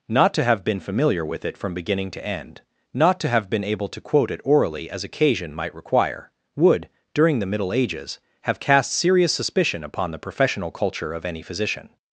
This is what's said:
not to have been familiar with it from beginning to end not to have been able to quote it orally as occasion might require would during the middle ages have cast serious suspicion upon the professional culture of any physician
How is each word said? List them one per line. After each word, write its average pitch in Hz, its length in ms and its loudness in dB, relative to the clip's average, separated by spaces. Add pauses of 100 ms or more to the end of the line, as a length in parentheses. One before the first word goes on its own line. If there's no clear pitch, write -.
not 143 260 4
to 151 100 0
have 117 200 2
been 101 160 0
familiar 101 440 0
with 78 220 -6
it 82 100 -4
from 92 200 -6
beginning 95 340 -2
to - 160 -12
end 87 360 -8 (300)
not 175 280 2
to 143 100 -2
have 110 220 2
been 104 120 0
able 101 260 -2
to - 120 -12
quote 135 300 2
it 87 120 -6
orally 95 460 2
as 92 140 -8
occasion 92 500 0
might 80 220 -6
require 82 560 -2 (240)
would 143 320 4 (260)
during 151 260 2
the 95 120 -2
middle 101 220 -2
ages 85 480 -2 (220)
have - 180 -2
cast 139 320 4
serious 180 400 2
suspicion - 500 -2
upon 85 280 -4
the 80 80 -8
professional 98 520 0
culture 87 400 -4
of 82 140 -8
any 82 160 -6
physician 92 480 -6 (240)